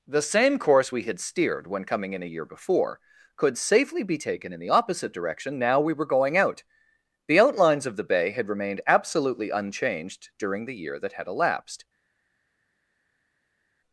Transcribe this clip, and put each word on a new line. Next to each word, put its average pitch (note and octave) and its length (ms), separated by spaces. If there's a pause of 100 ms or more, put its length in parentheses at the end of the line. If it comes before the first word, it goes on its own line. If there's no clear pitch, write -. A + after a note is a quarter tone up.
The C#3+ 140
same B3+ 360
course C3 360
we A#2 120
had F#2+ 160
steered E2 480
when F#2+ 160
coming G2 300
in F2+ 100
a E2+ 80
year D#2+ 140
before E2+ 560 (340)
could C3+ 220
safely C#4 440
be F#3 160
taken F2+ 360
in E2+ 80
the F2 100
opposite F3+ 420
direction F2 460
now B2 220
we D#3 120
were D3 140
going C#3 300
out. F#3 260 (640)
The D#3+ 140
outlines F3 440
of A#2 120
the G2 80
bay F2+ 260
had G#2 180
remained G2+ 380
absolutely C#3 640
unchanged G2 880
during G#2 280
the B2+ 100
year D2 240
that G2 140
had E2+ 120
elapsed. A#2 580 (2000)